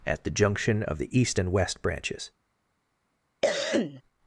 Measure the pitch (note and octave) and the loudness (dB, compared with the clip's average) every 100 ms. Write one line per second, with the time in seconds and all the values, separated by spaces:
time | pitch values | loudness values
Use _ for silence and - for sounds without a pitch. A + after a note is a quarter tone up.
0 | - D2+ - D#2 G2+ G2+ - G#2+ - D2+ | -4 -4 -2 2 2 2 0 0 0 -4
1 | - B2+ A#2+ - F#2 F#2+ F2+ - F#2+ E2 | 0 2 2 2 2 2 0 -2 -4 -2
2 | - - - _ _ _ _ _ _ _ | -8 -8 -12 _ _ _ _ _ _ _
3 | _ _ _ _ - - - D#5 E3 D#3+ | _ _ _ _ 0 0 0 0 -2 -8
4 | _ _ | _ _